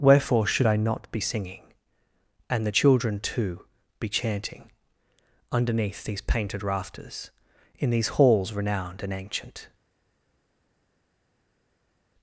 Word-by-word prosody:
Wherefore 135 -6 +6
should 125 - +3
I 110 -1 +4
not 110 +1 -2
be 110 - -4
singing, 95 -4 -4 0.9
And 110 -3 0
the - - 0
children 115 -2 +4
too 100 -6 -3 0.4
be 110 - -3
chanting 105 -1 -3 0.8
Underneath 115 -4 0
these 100 -2 -5
painted 100 -3 -2
rafters, 95 -1 -6 0.5
In - - +1
these 115 -2 +1
halls 110 -8 +5
renowned 100 -3 -4
and 100 0 -4
ancient? 95 +1 -7
105 Hz, 110 wpm, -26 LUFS, 100-115 Hz, 0.9 s, Wherefore